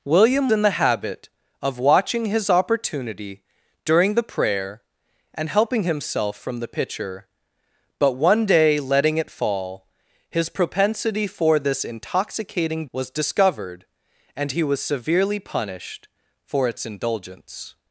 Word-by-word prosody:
William 230 - +5
in 215 -1 +3
the 210 -2 +3
habit - - 0 0.3
of 135 -2 -3
watching 190 - +4
his 210 -2 +1
opportunity 130 - -1 0.4
during 175 +6 +4
the 235 - +3
prayer 100 - -2 0.5
and 155 0 -4
helping 220 +2 +2
himself 145 - -2
from 120 +3 -7
the 120 0 -6
pitcher, 95 +1 -6 0.7
but 140 -2 +4
one 180 - +3
day 155 -6 +5
letting 140 +3 +2
it 160 - -2
fall, 95 -2 -4 0.4
his 165 -1 -1
propensity 205 +4 0
for 160 -5 +2
this 140 -1 -1
intoxicating 160 - -3
was 130 0 -5
discovered, 145 - 0 0.5
and 145 0 -2
he 165 +4 0
was 140 -3 0
severely 175 - 0
punished 95 - -7 0.4
for 135 -3 0
its 115 - -5
indulgence. 105 -4 -7
155 Hz, 125 wpm, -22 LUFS, 115-195 Hz, 0.7 s, William